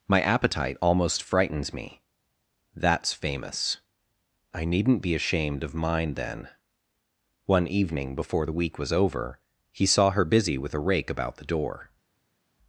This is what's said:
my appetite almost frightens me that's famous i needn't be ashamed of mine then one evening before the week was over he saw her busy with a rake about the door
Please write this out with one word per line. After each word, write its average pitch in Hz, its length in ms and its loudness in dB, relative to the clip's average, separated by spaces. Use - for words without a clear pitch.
my 95 140 4
appetite 76 580 0
almost 87 420 2
frightens 78 520 0
me - 280 -12
that's 85 380 0
famous - 680 -6
i 82 100 -4
needn't 101 380 2
be 87 120 0
ashamed 76 480 -2
of 76 120 -6
mine 82 400 0
then 57 340 -8
one 90 220 4
evening 80 480 -2
before 78 300 -2
the 78 80 -2
week 85 260 -2
was 73 140 -2
over 71 460 0
he 98 140 2
saw 98 240 4
her 95 140 2
busy 90 320 2
with 71 180 -6
a 76 60 0
rake 80 300 0
about 62 260 -4
the 73 80 -18
door 71 460 -4